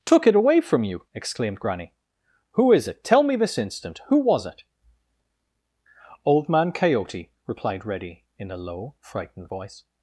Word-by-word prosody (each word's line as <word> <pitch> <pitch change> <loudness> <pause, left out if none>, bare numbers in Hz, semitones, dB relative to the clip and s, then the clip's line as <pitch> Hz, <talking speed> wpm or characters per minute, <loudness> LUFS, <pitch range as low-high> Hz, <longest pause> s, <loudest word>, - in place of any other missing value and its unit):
"Took 325 -5 +5
it 225 - +7
away 285 +11 +6
from 115 - 0
you!" 90 -4 -8
exclaimed 105 -5 -6
Granny. 90 -3 -6 0.6
"Who 240 +3 +4
is - - +5
it? - - -11
Tell 285 - +6
me 280 -2 0
this 225 -3 -1
instant! - - -7
Who 275 +2 +4
was 225 - +2
it?" 90 - -14 1.6
"Old 145 +2 +3
Man 165 +1 +2
Coyote," 125 - -2 0.2
replied 95 +2 -6
Reddy 95 -4 -10
in 95 -1 -13
a 90 - -10
low, 90 +10 -12
frightened 90 -2 -12
voice. 95 +2 -13
115 Hz, 160 wpm, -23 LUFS, -, 1.6 s, it